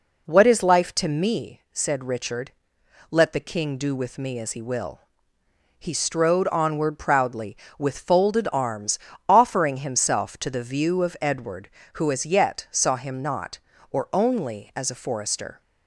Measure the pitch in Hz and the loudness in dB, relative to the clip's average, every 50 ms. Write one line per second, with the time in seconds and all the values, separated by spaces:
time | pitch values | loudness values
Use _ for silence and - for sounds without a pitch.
0 | _ _ _ _ _ - 151 185 208 240 233 214 190 180 180 180 175 - - - | _ _ _ _ _ 4 6 6 8 8 6 4 6 6 6 4 4 0 -4 -4
1 | - 156 147 151 180 220 233 160 - 143 135 _ _ _ _ - - - 147 131 | -2 -2 -2 0 0 0 -2 -4 -6 -8 -14 _ _ _ _ -6 -4 -4 -4 -4
2 | 131 127 127 120 - - 120 120 135 - _ _ _ _ _ _ _ _ _ - | -4 -4 -4 -4 -4 -6 -6 -6 -8 -10 _ _ _ _ _ _ _ _ _ -20
3 | - _ - 160 160 156 - 147 - - - 180 156 147 139 127 143 143 139 127 | -16 _ 4 4 4 4 2 -6 -6 -4 -4 -4 -4 -2 -4 -4 -4 -4 -2 -2
4 | 127 123 - - 135 135 127 117 113 - - 120 110 120 123 120 101 73 62 _ | -4 -6 -6 -8 -8 -6 -6 -6 -8 -8 -10 -10 -6 -6 -4 -4 -4 -6 -10 _
5 | _ _ _ _ _ _ _ _ _ _ _ _ _ _ _ _ - 180 147 - | _ _ _ _ _ _ _ _ _ _ _ _ _ _ _ _ -8 -6 -4 -4
6 | - - - 160 160 160 175 185 190 - - 165 156 156 156 147 151 156 151 - | -4 -2 0 2 4 4 4 4 2 0 0 0 0 0 0 0 -2 -2 -2 -4
7 | - - 147 135 127 123 120 113 110 101 - - - - - - 147 139 - - | 0 4 4 4 4 2 -2 -8 -10 -10 -12 -18 -20 -20 -10 -2 -2 -2 -2 -4
8 | - - 180 180 190 208 208 226 208 - - 135 127 120 110 104 104 107 - - | 0 4 4 6 6 4 2 0 -2 0 -2 -2 -2 -2 -4 -6 -4 -6 -6 -6
9 | - - - - _ - 190 220 247 - - 196 165 143 135 127 143 143 127 120 | -8 -20 -20 -10 _ 6 6 6 6 6 2 0 0 0 -2 -4 -6 -4 -2 -2
10 | - - 135 107 101 - - - - 143 127 123 120 120 135 143 151 165 180 180 | 0 2 0 0 -2 -4 -8 -8 -8 -6 -6 -6 -6 -4 -2 -2 0 0 0 0
11 | 180 175 - - 151 147 139 131 117 117 92 92 101 _ _ - - - _ - | -2 -2 -4 -4 -2 -2 -2 -2 -6 -10 -12 -12 -14 _ _ -20 -20 -20 _ -2
12 | 165 151 135 123 - 151 180 202 170 104 - - - _ - - - 156 131 120 | 0 0 0 -2 -2 0 2 2 2 2 0 -10 -18 _ -4 0 0 0 0 -2
13 | 127 139 131 131 131 151 135 107 87 - - - _ _ _ _ - _ - 139 | -4 -10 -8 -6 -4 -4 -4 -6 -6 -10 -14 -18 _ _ _ _ -16 _ -4 -4
14 | - _ - 185 220 247 254 226 156 120 110 101 104 _ _ 135 131 - 127 - | -4 _ 0 2 2 2 2 0 -4 -6 -8 -10 -14 _ _ -6 -6 -6 -8 -6
15 | - 143 120 107 104 - - - 107 - - _ _ _ _ _ _ | -6 -6 -4 -4 -4 -6 -6 -6 -8 -12 -14 _ _ _ _ _ _